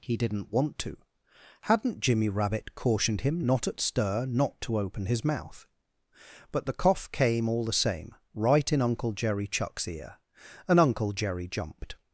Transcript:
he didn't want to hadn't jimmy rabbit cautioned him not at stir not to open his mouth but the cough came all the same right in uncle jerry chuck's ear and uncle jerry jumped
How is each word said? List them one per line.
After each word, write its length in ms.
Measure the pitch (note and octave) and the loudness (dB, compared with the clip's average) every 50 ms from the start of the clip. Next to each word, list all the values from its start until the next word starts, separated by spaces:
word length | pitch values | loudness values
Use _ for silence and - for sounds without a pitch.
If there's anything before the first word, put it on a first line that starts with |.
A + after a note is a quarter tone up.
he 160 | - - A#2+ | -2 -4 -2
didn't 340 | G#2 A#2 G#2+ G#2+ G2+ - - | -2 0 -2 -2 -4 -6 -2
want 260 | G2+ B2 D3 D3+ - - | 0 0 0 0 -2 -6
to 180 | - - - _ _ _ _ _ _ _ _ - - - - _ | -8 -8 -10 _ _ _ _ _ _ _ _ -20 -20 -20 -20 _
hadn't 380 | - - A3 G#3+ - B3+ - A2 | 2 2 2 2 2 -4 -4 0
jimmy 300 | - B2+ A#2+ A2 A2 G#2+ | 0 2 2 2 2 0
rabbit 460 | F#2+ G2+ G#2 G2+ G#2 G#2+ - - _ | 0 0 0 0 -2 -4 -4 -8 _
cautioned 460 | - - B2+ A2+ G#2 - - G#2+ - | -2 0 0 2 2 2 0 0 0
him 240 | - C#3 D#3+ F3 D#3+ | 0 -2 -2 0 2
not 220 | A#2+ C3 B2+ - - | 2 2 2 0 -4
at 120 | - - | -4 -4
stir 460 | - - _ B2 G#2+ G2 G2 A2+ C3 | -6 -4 _ -2 0 0 0 -2 -2
not 340 | C3 A#2+ A#2+ C#3+ - _ _ | 0 2 2 2 0 _ _
to 160 | - - A#2 G#2+ | -4 -2 0 0
open 280 | G2+ F#2 - G#2 G2 | 0 -2 -4 -6 -2
his 180 | F2+ A#2+ A#2 - | -2 -2 0 0
mouth 420 | D3+ D3+ G#2 D2+ - - - - _ _ _ _ _ _ _ _ _ _ - - - - - - - | -2 -2 -2 -6 -12 -16 -18 -20 _ _ _ _ _ _ _ _ _ _ -20 -20 -20 -20 -20 -16 -4
but 140 | - D3 - | -4 -4 -2
the 60 | - | -2
cough 380 | B2+ - - F#3 F#3+ - - - | -4 4 4 4 4 4 -2 -10
came 360 | - - C#3 A#2 A#2 A#2 A#2 A2+ | 0 2 2 4 4 2 2 2
all 160 | A2+ A#2 A#2 | 0 0 0
the 80 | A2+ | 0
same 420 | - - - A#2 F#2 D2+ D#2 - - _ _ _ - | 0 0 0 0 -2 -2 -8 -14 -18 _ _ _ -4
right 380 | A2 G#2+ A#2 C#3+ D3+ C#3+ - | 0 2 4 4 4 4 2
in 100 | D3+ C#3+ | 2 2
uncle 300 | B2 A#2+ A#2 - - A#2 | 2 2 0 0 -2 -4
jerry 340 | G#2 - - A2 G#2 G2+ G#2 | -4 -2 -2 -2 0 -2 -4
chuck's 420 | G2+ - - G#2 - _ - - - | -4 -4 -4 -4 -4 _ -8 -8 -8
ear 300 | E2+ D2+ C2+ - - _ _ _ _ - - - - - - - | -8 -10 -10 -14 -16 _ _ _ _ -20 -20 -20 -20 -14 0 4
and 120 | F3 F3 | 6 6
uncle 320 | E3 C#3 A2+ - A2+ G#2 | 6 6 4 0 -2 -2
jerry 360 | G#2 - G#2+ G2 F2+ F2+ F2+ F2 | -2 -2 -2 -2 -2 -4 -6 -6
jumped 480 | - - F2 D2+ - _ - - - _ _ _ | -6 -6 -6 -8 -10 _ -12 -12 -12 _ _ _